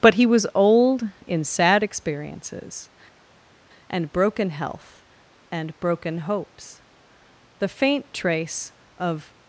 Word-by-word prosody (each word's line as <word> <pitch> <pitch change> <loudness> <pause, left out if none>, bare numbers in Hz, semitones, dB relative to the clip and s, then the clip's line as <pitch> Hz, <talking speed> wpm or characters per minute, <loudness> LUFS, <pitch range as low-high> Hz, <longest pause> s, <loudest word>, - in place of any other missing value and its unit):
But 230 -2 +10
he 245 - +6
was 230 -2 +4
old 230 +4 +5 0.2
in 165 -3 -1
sad 180 +7 +4
experiences, 155 -7 -7 1.0
and 165 -5 -4
broken 200 +1 +1
health, 150 0 -10 0.5
and 160 -2 -7
broken 170 -2 -2
hopes. 200 +5 -7 0.8
The 200 - -1
faint 275 +5 0
trace 165 -2 -3 0.3
of 170 -4 -5
180 Hz, 105 wpm, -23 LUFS, 165-215 Hz, 1.0 s, But